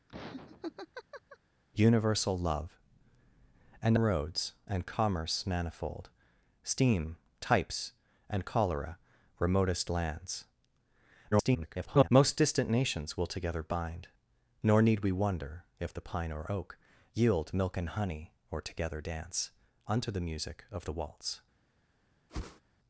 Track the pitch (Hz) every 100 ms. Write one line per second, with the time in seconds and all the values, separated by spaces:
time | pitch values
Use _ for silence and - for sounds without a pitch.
0 | _ - - 247 - - 339 - - -
1 | _ 554 _ 554 _ _ _ - 113 117
2 | 110 104 - 92 87 73 80 _ _ _
3 | _ _ _ _ - _ _ - 113 113
4 | 113 85 76 - - _ - 95 - -
5 | 110 87 80 - - 90 85 - 80 80
6 | - _ _ _ _ _ - - 131 98
7 | 78 82 _ _ - 113 - - - _
8 | _ _ _ 101 - 120 98 76 73 82
9 | _ _ _ _ 87 92 92 87 - 87
10 | 82 78 92 - - _ _ _ _ _
11 | _ _ - 107 - 123 82 92 - 143
12 | 131 123 139 - 151 - 123 113 131 -
13 | 76 - 87 92 85 82 78 87 82 85
14 | - _ _ _ _ _ 107 107 113 107
15 | 98 92 101 90 69 82 - _ 85 -
16 | - 90 82 76 80 101 78 - _ _
17 | _ 107 117 90 76 92 92 - 85 107
18 | 98 78 78 _ _ 80 - - 82 78
19 | 80 80 82 - - _ _ _ - 113
20 | 113 101 85 78 - - - 98 - 80
21 | 76 - - - _ _ _ _ _ _
22 | _ _ _ - - - _ _